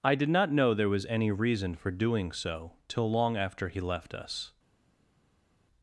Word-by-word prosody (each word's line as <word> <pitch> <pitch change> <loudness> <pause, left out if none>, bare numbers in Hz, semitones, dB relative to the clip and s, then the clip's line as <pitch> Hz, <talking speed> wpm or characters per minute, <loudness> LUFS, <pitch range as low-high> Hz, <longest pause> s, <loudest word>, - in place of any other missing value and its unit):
"I 135 +1 +6
did 145 +1 +1
not 180 0 +4
know 135 -5 +5
there 105 -1 +2
was 100 -1 0
any 110 -1 +1
reason 100 -4 0
for 95 +4 -5
doing 105 -2 0
so 80 +1 -7
till 115 -2 -1
long 115 +1 +2
after 95 0 -3
he 95 - -7
left 90 -2 -5
us." - - -7
105 Hz, 175 wpm, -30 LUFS, 95-115 Hz, -, I